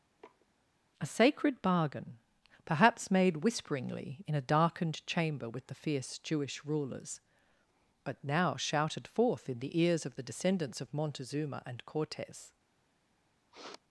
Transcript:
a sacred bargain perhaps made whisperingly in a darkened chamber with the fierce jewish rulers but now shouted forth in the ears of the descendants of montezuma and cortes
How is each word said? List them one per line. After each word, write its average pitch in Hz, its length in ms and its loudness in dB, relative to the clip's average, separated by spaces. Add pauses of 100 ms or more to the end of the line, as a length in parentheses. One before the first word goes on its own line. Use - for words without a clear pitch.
(960)
a - 80 -6
sacred 269 560 4
bargain 156 580 0 (440)
perhaps 196 480 4
made 185 320 4
whisperingly 135 800 -4
in 151 80 -4
a 147 60 0
darkened 156 680 2
chamber 147 440 -2
with 131 160 -10
the - 80 -12
fierce 139 440 -4
jewish - 460 -4
rulers 143 560 -6 (880)
but - 180 -8
now 147 320 2
shouted 151 500 -2
forth 220 440 0
in 120 100 -6
the 139 180 -4
ears 165 280 4
of 135 100 -8
the 135 80 -10
descendants 165 580 -2
of - 140 -8
montezuma 143 720 -4
and 120 180 -10
cortes - 680 -6 (1400)